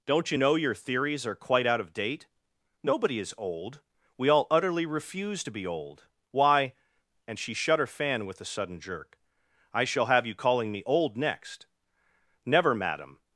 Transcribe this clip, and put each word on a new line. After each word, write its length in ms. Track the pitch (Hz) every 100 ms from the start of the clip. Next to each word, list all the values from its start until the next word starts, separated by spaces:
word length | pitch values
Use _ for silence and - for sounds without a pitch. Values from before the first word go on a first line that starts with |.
| -
"Don't 240 | 151 170
you 60 |
know 200 | 139 135
your 200 | 160 147
theories 500 | 101 - 127 143 147
are 100 | 120
quite 320 | 98 - 127 120
out 140 | 117
of 120 | 87
date? 340 | 107 104 151 - _ _ _ _ _
Nobody 380 | - 277 214 117
is 160 | 92 -
old, 440 | 98 82 98 - _ _ _ -
we 120 | 131
all 180 | 151 -
utterly 360 | 160 185 170
refuse 580 | 165 151 - 185 202 202
to 100 | -
be 160 | 110 92
old! 400 | 82 73 71 _ _ _
Why," 420 | 131 143 143 131 _ _ _ _ _ -
and 120 | 107
she 160 | -
shut 240 | 110 - 160
her 80 | 131
fan 400 | - 147 123 98
with 120 | 95
a 140 | -
sudden 260 | - 92 87
jerk, 400 | 92 85 - _ _ _ _ _ _
"I 120 | 110
shall 200 | 127 139
have 220 | 117 127 117
you 80 |
calling 360 | 104 127 123 110
me 120 | 101
old 320 | - 156 151 104
next." 480 | 147 - - - _ _ _ _ _ _ _ _
"Never, 300 | - 156 170
madam!" 460 | 113 90 76 69 69 _